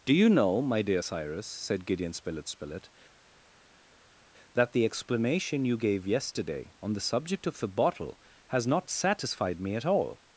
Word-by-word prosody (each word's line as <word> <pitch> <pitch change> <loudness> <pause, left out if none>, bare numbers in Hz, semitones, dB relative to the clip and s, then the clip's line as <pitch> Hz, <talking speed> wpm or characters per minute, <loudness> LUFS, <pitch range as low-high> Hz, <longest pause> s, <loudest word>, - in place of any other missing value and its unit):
"Do 135 - +5
you 210 +7 +8
know, 185 - +5
my 115 -6 +2
dear 100 -4 +1
Cyrus," 75 -3 -6
said 95 -2 -4
Gideon 90 -3 -2
Spilett 80 -3 -7
Spilett, - - -9 1.7
"that 120 0 +4
the 120 -2 +4
explanation 130 +6 0
you 120 -1 +2
gave 100 -4 0
yesterday 100 - -3
on 105 +1 -2
the 100 - -2
subject 170 +11 -2
of 170 - -4
the 115 - -2
bottle 95 - 0 0.3
has 125 -2 0
not 165 +7 +1
satisfied 180 - 0
me 100 +3 -3
at 115 - -5
all! - - +1
115 Hz, 160 wpm, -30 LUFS, 95-140 Hz, 1.7 s, you